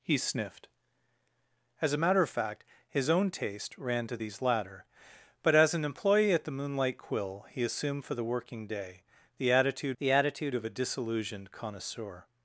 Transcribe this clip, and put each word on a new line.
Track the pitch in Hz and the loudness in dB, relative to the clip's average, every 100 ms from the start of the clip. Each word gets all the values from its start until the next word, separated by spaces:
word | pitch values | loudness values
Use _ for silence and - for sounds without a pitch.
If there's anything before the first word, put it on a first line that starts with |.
he | - 139 | 0 0
sniffed. | - 123 101 - - _ _ _ _ _ _ _ _ _ _ _ | 0 -4 -6 -8 -20 _ _ _ _ _ _ _ _ _ _ _
As | 151 | -2
a | 147 | 0
matter | 165 196 | 2 4
of | 165 | 2
fact, | - 110 107 - _ _ | 0 -4 -8 -18 _ _
his | 143 131 | -2 2
own | 170 196 | 2 2
taste | - 110 104 - - | -2 -6 -4 -12 -8
ran | 131 120 117 | -2 -2 -2
to | 117 | -6
these | 107 101 | -6 -2
latter, | 127 117 95 95 - _ - - - _ | 2 2 0 -12 -20 _ -20 -20 -20 _
but | 170 156 | 4 6
as | 156 | 6
an | 165 | 4
employee | 151 135 196 208 214 | -4 0 4 4 4
at | 170 | 2
the | - | 0
Moonlight | 135 143 139 131 127 | -6 -4 0 -2 -2
Quill | - 120 98 95 - | -4 -2 -2 -6 -10
he | - | -4
assumed | 117 - 147 143 | -4 -2 -4 -4
for | - | -6
the | 120 | -6
working | 117 120 - 117 104 | -2 -4 -6 -12 -8
day | 107 92 92 _ _ _ _ | -8 -8 -14 _ _ _ _
the | 127 | 4
attitude | 127 131 131 139 127 | 4 4 0 -6 -2
the | 135 | 2
attitude | 135 139 - 147 | 4 2 -2 -4
of | 123 | -2
a | 107 | -4
disillusioned | 101 127 - 113 113 104 101 98 | -4 -4 -4 -2 -2 -4 -8 -12
connoisseur. | - 110 101 - - 107 90 - _ | -10 -10 -8 -10 -10 -10 -12 -20 _